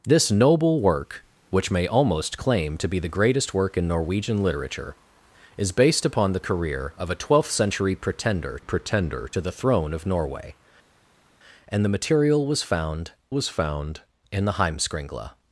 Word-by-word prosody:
This 155 -2 +5
noble 155 +8 +5
work, 70 0 0 0.3
which 95 0 +1
may 90 -2 +1
almost 110 - +1
claim 75 0 0
to - - -1
be 95 - -3
the 90 -3 -5
greatest 125 +7 +2
work 95 0 -1
in 90 -1 0
Norwegian 95 +6 -1
literature, 95 -3 -4 0.6
is 100 -2 -1
based 150 - +5
upon 105 -6 +1
the 95 - -2
career 80 -9 -4
of - - -6
a - - -1
twelfth 150 +1 +3
century 100 -3 +1
pretender - - -3
pretender - - -3
to - - -3
the - - -5
throne 75 0 0
of 80 0 -7
Norway, 80 -8 -4 1.1
and 105 0 -1
the 100 -1 +1
material 150 +4 +3
was 150 0 +1
found 80 0 -4 0.2
was 140 0 -1
found 75 0 -4 0.3
in 100 0 -1
the 105 - +1
'Heimskringla.' 85 -5 -3
95 Hz, 160 wpm, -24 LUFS, 80-125 Hz, 1.1 s, This